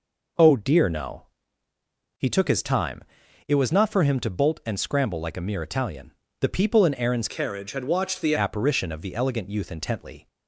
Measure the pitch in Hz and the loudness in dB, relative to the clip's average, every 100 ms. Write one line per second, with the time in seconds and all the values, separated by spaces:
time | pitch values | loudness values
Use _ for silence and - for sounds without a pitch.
0 | _ _ _ - 160 131 131 165 104 80 | _ _ _ 6 6 6 4 4 4 0
1 | 65 50 _ _ _ _ _ _ _ _ | -4 -8 _ _ _ _ _ _ _ _
2 | _ _ 131 - 180 110 - 127 78 52 | _ _ 0 0 2 0 0 0 0 -6
3 | - _ _ _ - 143 123 185 214 202 | -16 _ _ _ -2 0 2 2 2 2
4 | 143 131 113 90 143 160 - 98 - 143 | 2 2 -2 0 0 0 -6 -6 -2 -2
5 | 127 85 82 87 92 98 78 135 117 71 | -2 -2 -4 -4 -4 -4 -4 -4 -4 -6
6 | - _ _ _ 131 - 214 220 175 143 | -16 _ _ _ -2 0 2 4 2 2
7 | 120 120 110 - 139 98 101 139 127 180 | -2 0 -4 -4 -6 -6 -8 -8 -2 -2
8 | 185 - 156 147 101 107 127 135 85 78 | -2 -2 0 0 0 0 0 0 -4 -6
9 | 90 104 131 117 95 104 92 82 - 113 | -6 -2 -2 -2 -4 -6 -4 -6 -4 -6
10 | 69 73 _ _ | -6 -16 _ _